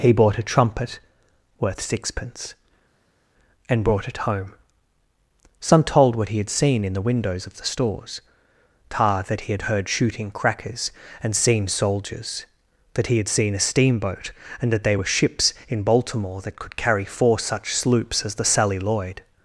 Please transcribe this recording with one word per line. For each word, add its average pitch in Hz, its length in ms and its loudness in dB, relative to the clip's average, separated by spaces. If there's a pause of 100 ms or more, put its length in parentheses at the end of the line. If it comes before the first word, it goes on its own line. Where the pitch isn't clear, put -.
He 123 120 6
bought 107 260 6
a - 20 -4
trumpet - 580 0 (600)
(worth 98 200 -2
sixpence) - 760 -8 (1120)
and 113 160 2
brought 104 240 2
it - 160 -10
home; 95 300 -4 (1040)
some 160 240 6
told 131 320 4
what 104 140 -2
he 110 80 -2
had 101 100 -2
seen 123 380 0
in 92 80 -2
the 95 80 -2
windows 104 440 -2
of - 120 -16
the - 80 -14
stores; - 560 -4 (680)
tar 101 360 2
that 107 180 -4
he - 100 -6
had 98 120 -2
heard 101 260 -2
shooting 107 420 -2
crackers, - 580 -4 (320)
and 110 140 -2
seen 107 320 2
soldiers; - 800 -4 (480)
that 113 140 -2
he 120 100 2
had 104 100 0
seen 107 260 0
a 95 60 -4
steamboat, 113 720 0 (300)
and 120 100 0
that 107 120 0
there 104 140 2
were 95 80 -2
ships - 480 0 (160)
in 110 140 -4
Baltimore 104 600 0
that - 180 -10
could - 160 -14
carry 101 300 0
four 117 340 2
such - 340 -6
sloops - 500 0
as 101 120 -8
the" 107 100 -4
Sally 101 320 2
Lloyd." 95 460 -4 (200)